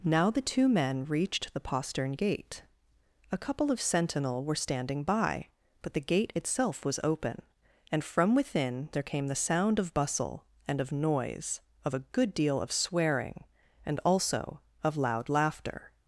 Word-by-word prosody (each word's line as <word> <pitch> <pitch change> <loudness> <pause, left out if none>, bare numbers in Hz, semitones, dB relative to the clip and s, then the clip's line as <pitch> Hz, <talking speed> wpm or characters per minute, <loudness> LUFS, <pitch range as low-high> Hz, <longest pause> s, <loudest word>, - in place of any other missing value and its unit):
Now 165 +4 +5
the 275 - 0
two 260 0 +3
men 135 - +2
reached 155 +6 -1
the - - -4
postern 135 0 -3
gate. 200 +8 -3 0.7
A - - -1
couple 285 0 -1
of 250 - 0
sentinel 145 - +1
were 155 +1 -1
standing 140 -1 -2
by, 195 +8 0 0.3
but - - -8
the 160 - +1
gate 175 +8 +1
itself 230 +7 0
was 140 -1 0
open, 150 -6 -1 0.5
and 155 -1 +1
from 170 +8 +3
within 145 - +1
there 145 - -1
came 140 0 -3
the 140 - -2
sound 180 - +3
of 185 -6 -1
bustle 145 -1 -1 0.2
and 140 - 0
of 135 +2 -4
noise, 145 -3 -1 0.2
of - - -1
a 130 0 -4
good 255 -6 +2
deal 150 -5 +2
of - - -5
swearing, 155 - +1 0.4
and 150 -1 -2
also 175 -3 +2 0.2
of 155 0 +1
loud 120 -3 0
laughter. 150 +1 0
155 Hz, 165 wpm, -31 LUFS, 135-180 Hz, 0.7 s, Now